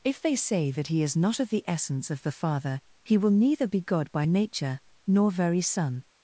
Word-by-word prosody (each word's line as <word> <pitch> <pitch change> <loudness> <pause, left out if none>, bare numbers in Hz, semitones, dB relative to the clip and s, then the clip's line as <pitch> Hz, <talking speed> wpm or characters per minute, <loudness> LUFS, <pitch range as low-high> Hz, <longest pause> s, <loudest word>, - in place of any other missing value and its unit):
If 265 +1 -1
they 320 -4 +1
say 185 - 0
that 145 +1 -4
He 160 -1 +1
is 145 -2 -1
not 195 +9 +2
of 265 -4 -1
the 215 -2 -1
Essence 145 -5 -3
of 140 -4 -6
the 150 - -2
Father, 140 -3 -3 0.2
He 220 -3 +4
will 210 +1 +3
neither 255 +7 +4
be 195 -2 -1
God 170 -4 -2
by 150 -1 0
Nature, 165 - 0 0.3
nor 200 +1 +5
Very 180 -2 +1
Son. 150 -8 -1
175 Hz, 220 wpm, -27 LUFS, 150-210 Hz, 0.3 s, nor